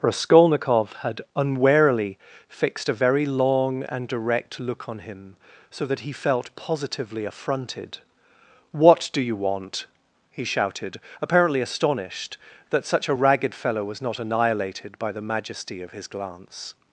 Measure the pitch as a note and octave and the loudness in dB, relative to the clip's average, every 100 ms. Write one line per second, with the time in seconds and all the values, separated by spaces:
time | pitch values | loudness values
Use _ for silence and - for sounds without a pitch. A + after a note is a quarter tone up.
0 | A#2+ - - E3 E3+ D3 - A#2 G#2+ - | 0 0 8 8 8 2 2 2 2 -6
1 | C3 A2 - - C#3 C3 C3 D3+ D3+ A#2+ | -8 -8 -6 -2 -2 4 6 6 6 4
2 | G#2 F#2+ - - _ - C#3+ - - A2+ | -2 -6 -20 -20 _ -4 -4 -2 -6 0
3 | B2+ C#3 D3 C3+ C3 C3 C3 C3 - B2+ | 2 2 0 0 2 2 0 -4 -6 -8
4 | B2 B2 A2+ A#2+ - - B2 A#2+ - G#2+ | -6 -4 0 -2 -2 -8 -6 -6 -8 -12
5 | F#2 G2 F#2+ F#2+ - - _ - C3+ C3+ | -12 -14 -16 -20 -20 -20 _ -8 -4 -4
6 | B2+ C3+ D3+ B2+ - - - D#3 C#3+ - | -6 -4 -2 -2 -4 -14 -6 -6 -4 -8
7 | A2 A2 G#2 - - C3+ B2 - G2 - | -8 -6 -8 -8 -6 -4 -6 -12 -12 -16
8 | _ _ _ _ _ _ _ D3+ D#3+ E3 | _ _ _ _ _ _ _ 6 8 8
9 | - D3 B2 G#2 G2 G2 F#2+ - - _ | 2 -4 -2 -2 -2 -4 -8 -12 -12 _
10 | _ _ _ - A#2+ - G2+ - G2 - | _ _ _ -10 -4 -2 -2 -2 -10 -12
11 | - - C#3+ F3 F3 C3+ A#2+ - D3+ B2+ | -18 -10 2 4 4 0 -4 0 0 0
12 | F#2 - - - - - _ D3 - E3+ | -6 -10 -12 -16 -20 -20 _ -4 0 -2
13 | - C3 C3+ C3+ B2 - C3 A2 G2+ G#2+ | 0 2 4 4 0 -4 -4 -2 -6 -6
14 | B2+ A2 A2 A2+ A#2 G#2+ G2 F#2+ G#2 G2+ | -6 -6 -4 2 2 2 -4 -6 -16 -8
15 | A2 G#2 G#2+ A2 G#2 A2 - F#2+ F2+ G#2+ | -6 -6 -6 -6 -6 -14 -12 -12 -12 -14
16 | - G2+ F#2+ F2+ - - - - _ | -12 -10 -10 -12 -18 -18 -18 -18 _